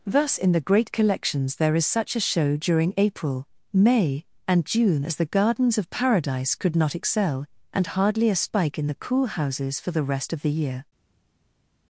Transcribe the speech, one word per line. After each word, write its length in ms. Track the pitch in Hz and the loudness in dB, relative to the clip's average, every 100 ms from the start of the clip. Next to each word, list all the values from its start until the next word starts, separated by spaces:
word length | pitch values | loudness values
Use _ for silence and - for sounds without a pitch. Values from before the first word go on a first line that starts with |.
Thus 320 | - 262 302 - | 0 0 0 0
in 140 | 190 | 2
the 100 | 170 | 0
great 300 | 147 202 233 | 2 0 2
collections 640 | - 214 196 - 143 131 - | 0 0 0 -2 -2 -4 0
there 180 | 156 | 0
is 100 | 160 | 2
such 300 | 160 - - | 0 -2 -4
a 100 | 240 | -4
show 320 | - 175 143 147 | -2 0 0 0
during 360 | - 160 165 - | 0 0 0 0
April, 500 | 208 - 147 131 - - _ | 0 0 -6 -4 -8 -20 _
May, 540 | 190 214 247 160 139 - - - | 2 4 4 2 -2 -8 -10 0
and 180 | 180 | 0
June 400 | 156 226 226 151 | 2 0 2 2
as 140 | 147 - | -2 -2
the 80 | |
Gardens 520 | 165 196 208 233 247 220 | 0 2 2 2 0 0
of 140 | 180 | -4
Paradise 640 | - 254 208 139 131 135 | -2 2 2 0 -2 -4
could 220 | - 180 165 | -2 0 2
not 180 | 156 | 0
excel, 520 | 170 - 220 190 135 147 - - | -2 -4 0 0 -2 -6 -16 -6
and 120 | - | -4
hardly 440 | 180 190 202 214 226 | -2 0 0 2 2
a 60 | |
spike 440 | 190 - 208 156 - | 0 -2 0 0 0
in 80 | 147 | -4
the 120 | 175 | -4
cool 280 | - 254 254 | -2 0 0
houses 540 | - 143 135 135 139 | -2 -2 -2 -4 -4
for 100 | - | -4
the 120 | 156 | -2
rest 280 | 139 139 - | -2 -2 -4
of 100 | 156 | -2
the 100 | 151 | -2
year. 340 | 156 143 127 - _ _ _ _ _ _ _ _ _ _ | 0 -2 -4 -10 _ _ _ _ _ _ _ _ _ _